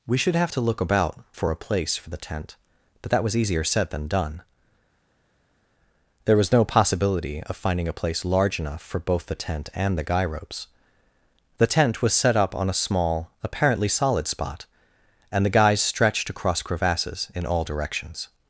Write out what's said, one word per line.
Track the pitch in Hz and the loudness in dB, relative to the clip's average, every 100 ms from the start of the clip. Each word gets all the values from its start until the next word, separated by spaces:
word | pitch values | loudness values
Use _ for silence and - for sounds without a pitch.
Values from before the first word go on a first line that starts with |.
| - | 0
We | 127 | 0
should | - | 2
have | 170 170 | 2 0
to | - | 0
look | 117 107 | 0 0
about | 85 101 82 - - | 2 2 2 -2 -20
for | - 85 | -4 -2
a | 80 | -2
place | - 101 78 - | -2 -2 -2 -6
for | - | -6
the | 85 | -12
tent, | - 78 78 - _ _ _ _ | -8 -8 -8 -18 _ _ _ _
but | - | -2
that | 110 | 0
was | 107 113 | 2 0
easier | 107 82 | 0 0
said | 78 110 90 | 0 0 -2
than | 73 76 | -4 -2
done. | 98 78 80 _ _ _ _ _ _ _ _ _ _ _ _ _ _ _ _ _ _ | -2 -2 -8 _ _ _ _ _ _ _ _ _ _ _ _ _ _ _ _ _ _
There | - 107 | 4 4
was | 101 | 6
no | 123 | 4
possibility | 107 113 104 90 98 92 73 73 | 4 2 2 2 0 0 -4 -8
of | - - | -8 -4
finding | 98 90 85 | -2 0 -2
a | |
place | - 85 82 | -2 -4 -2
large | 90 92 98 - | 0 2 2 0
enough | 76 80 | -6 -8
for | - 90 | -6 -6
both | - 87 - | 0 -2 -2
the | |
tent | 80 - 78 - | -8 -4 -6 -6
and | - 98 87 | -2 0 0
the | |
guy | 73 87 | 0 0
ropes; | 90 78 - - - _ _ _ _ _ _ _ _ _ | 0 -4 -10 -14 -16 _ _ _ _ _ _ _ _ _
the | 117 | 2
tent | 160 139 - | 4 2 2
was | 113 | 0
set | - 127 110 | 2 4 4
up | 95 | 2
on | - 95 | 0 -2
a | - | -2
small, | - 95 85 82 80 _ | 0 0 2 -2 -6 _
apparently | - - 147 113 104 | -10 0 0 2 0
solid | - 135 98 - | 0 0 0 -2
spot, | - 64 71 - _ _ _ _ _ _ | -6 -6 -8 -18 _ _ _ _ _ _
and | 98 | 0
the | 101 110 | 4 6
guys | 107 104 | 6 4
stretched | - - 110 - - | -2 2 0 2 -6
across | - 95 87 | -2 -2 -2
crevasses | - 85 92 85 - - - | -4 -2 0 0 -4 -8 -8
in | 90 | -6
all | 85 85 | -2 -2
directions. | 78 76 76 - - - - _ | -2 -4 -4 -6 -10 -14 -16 _